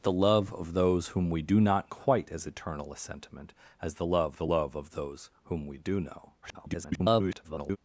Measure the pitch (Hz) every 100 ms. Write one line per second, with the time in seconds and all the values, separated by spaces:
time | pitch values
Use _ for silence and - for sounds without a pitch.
0 | 101 92 98 107 95 87 82 87 90 90
1 | - 95 87 82 76 104 104 98 - -
2 | - 120 - 82 - - - 73 71 71
3 | - 71 - 69 71 _ - _ 85 -
4 | 87 87 78 - 82 82 73 76 73 -
5 | 71 71 - _ - 85 71 69 - 98
6 | 78 - - _ - - - 82 76 -
7 | 90 113 95 - - 73 71 98